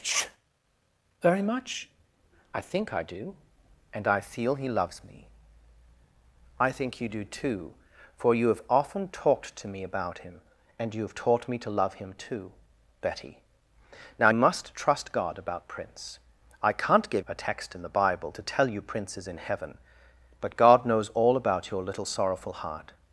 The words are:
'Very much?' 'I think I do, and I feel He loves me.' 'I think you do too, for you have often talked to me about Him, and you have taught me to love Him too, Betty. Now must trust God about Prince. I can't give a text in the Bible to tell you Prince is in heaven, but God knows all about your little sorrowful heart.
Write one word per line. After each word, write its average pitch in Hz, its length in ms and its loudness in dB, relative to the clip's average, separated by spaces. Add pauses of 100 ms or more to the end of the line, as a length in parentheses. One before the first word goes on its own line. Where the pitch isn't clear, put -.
(1200)
'Very 180 200 4
much?' 233 480 -6 (640)
'I 107 80 -2
think - 320 -4
I 85 100 -2
do, 107 320 -10 (580)
and 107 140 -2
I 101 120 6
feel 123 360 -2
He 135 140 -6
loves 98 340 -2
me.' - 240 -20 (1300)
'I 131 120 4
think 127 300 -6
you 117 80 -4
do 107 140 -6
too, 98 500 -6 (420)
for 120 180 4
you 120 160 4
have 107 200 0
often 165 400 2
talked - 480 2
to - 100 -12
me 98 160 -8
about 90 360 -6
Him, 87 220 -18 (380)
and 113 160 -6
you 110 80 -4
have 98 120 -8
taught 120 320 2
me 123 120 -6
to 117 100 -10
love 101 260 0
Him 95 180 -12
too, 95 380 -10 (500)
Betty. - 380 -6 (760)
Now 113 160 8
must 131 420 2
trust - 360 0
God 90 260 -2
about 90 300 -8
Prince. - 520 -14 (420)
I 107 120 4
can't - 360 4
give 98 180 -2
a - 60 -8
text - 420 -6
in 87 60 -10
the 85 140 -8
Bible 90 360 2
to 98 120 -14
tell 135 260 0
you 104 120 -6
Prince - 360 -8
is 95 100 -10
in 87 100 -10
heaven, 80 400 -6 (640)
but - 160 -6
God 120 280 10
knows 110 240 2
all 117 260 4
about 104 360 0
your 95 120 -4
little 98 220 -6
sorrowful 95 480 -2
heart. 78 400 -10 (200)